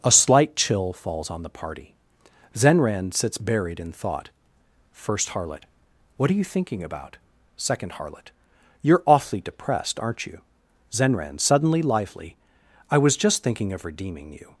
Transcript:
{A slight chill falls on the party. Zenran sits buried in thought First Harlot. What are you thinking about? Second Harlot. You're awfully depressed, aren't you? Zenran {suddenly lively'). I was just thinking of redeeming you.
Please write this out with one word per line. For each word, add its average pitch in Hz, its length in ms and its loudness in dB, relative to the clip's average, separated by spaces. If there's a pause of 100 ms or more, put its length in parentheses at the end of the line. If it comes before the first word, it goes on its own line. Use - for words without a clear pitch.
{A 127 80 4
slight 139 440 6
chill 95 380 -2
falls 80 360 -8
on 82 140 -10
the - 160 -14
party. 78 340 -12 (600)
Zenran 110 580 4
sits - 240 -2
buried 101 420 -4
in 85 120 -10
thought 85 400 -8 (600)
First - 380 -4
Harlot. 80 360 -10 (520)
What 139 140 2
are 196 80 0
you 196 40 -2
thinking 180 400 -4
about? 71 340 -12 (380)
Second - 380 -4
Harlot. - 380 -14 (500)
You're 170 240 6
awfully 139 360 4
depressed, - 580 -6
aren't 113 260 -6
you? - 160 -16 (500)
Zenran 101 480 -2
{suddenly 160 440 2
lively'). 107 520 -4 (540)
I 147 80 2
was 143 180 4
just - 280 0
thinking 107 300 -2
of 92 120 -10
redeeming 80 480 -10
you. - 160 -20 (100)